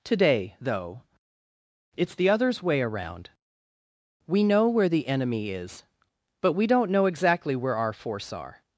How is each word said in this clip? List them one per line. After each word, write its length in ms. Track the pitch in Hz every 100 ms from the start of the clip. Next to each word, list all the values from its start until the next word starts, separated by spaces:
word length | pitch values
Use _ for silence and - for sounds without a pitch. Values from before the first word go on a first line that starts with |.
Today, 520 | - 208 175 120 90 _
though, 420 | 123 101 87 117 _ _ _ _ _ _ _ _ _
it's 200 | - 170
the 140 | - 185
others 340 | 214 254 226
way 180 | 180 143
around. 500 | 120 107 85 87 87 _ _ _ _ _ _ _ _ _ -
We 160 | 196
know 260 | 208 202 226
where 200 | 233 185
the 180 | 165 123
enemy 440 | 135 127 117 107
is, 320 | 95 90 - _ _ _ _ _ _
but 120 | 185
we 140 | 165 220
don't 240 | 247 202
know 140 | 196 196
exactly 480 | 151 175 170 151
where 200 | 131 131
our 180 | 110 113
force 380 | 104 120 101 -
are. 320 | 92 65 - _